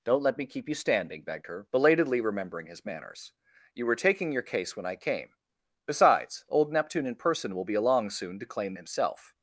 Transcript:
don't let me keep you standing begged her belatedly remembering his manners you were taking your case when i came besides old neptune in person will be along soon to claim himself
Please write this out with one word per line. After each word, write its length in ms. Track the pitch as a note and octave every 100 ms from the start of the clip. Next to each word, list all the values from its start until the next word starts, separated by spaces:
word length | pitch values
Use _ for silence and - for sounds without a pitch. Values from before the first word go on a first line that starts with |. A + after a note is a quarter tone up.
don't 200 | - C3+
let 140 | C#3 B2
me 80 |
keep 220 | C3+ C3 C#3
you 80 |
standing 480 | D3+ - A2 E2 D#2+
begged 260 | D2+ D#2+ -
her 200 | F2 -
belatedly 480 | C3 D3 D#3+ D3 B2
remembering 460 | A2 G2+ F#2 E2+ D#2+
his 180 | E2+
manners 480 | G#2 D#2+ G1+ G1+ - _ _ _ _
you 120 | - A#2
were 100 | A#2
taking 340 | F#3 F#3+ E3+
your 120 | C3
case 340 | - G#2+ F2+ -
when 80 |
i 120 | F2+ F#2
came 340 | - G2 B1 _ _ _ _ _ -
besides 580 | C#3+ E3+ F#2 A#1+ - _
old 220 | D3 D3+
neptune 360 | D#3 D3+ E3+ C3+
in 80 |
person 400 | A#2 E3+ D#3 A2
will 100 | F#2
be 80 | F#2
along 380 | G#2 A#2 B2+ G#2
soon 280 | - F#2 G2
to 60 |
claim 320 | A#2 - G2
himself 580 | F#2+ E2+ - G#2 - - _